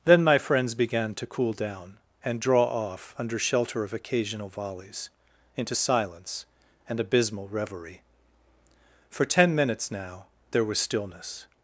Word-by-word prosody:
Then 170 0 +10
my 150 -3 +7
friends 125 -3 +1
began 115 -2 0
to 120 - -6
cool 120 -2 -1
down, 100 -2 -8 0.3
and 120 -2 -2
draw 125 +1 +5
off, 105 -6 -4
under 115 -1 -3
shelter 120 -1 +1
of 105 +1 -9
occasional 110 -3 -3
volleys, 95 -1 -8 0.4
into - - -3
silence 100 -9 0 0.4
and 115 0 -4
abysmal 110 -4 +1
reverie. 100 -6 -7 1.1
For - - 0
ten 180 -2 +6
minutes 135 -7 +1
now, 95 -2 -10 0.2
there 115 - +3
was 105 -1 +1
stillness. 95 -4 -3
110 Hz, 140 wpm, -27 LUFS, 100-120 Hz, 1.1 s, Then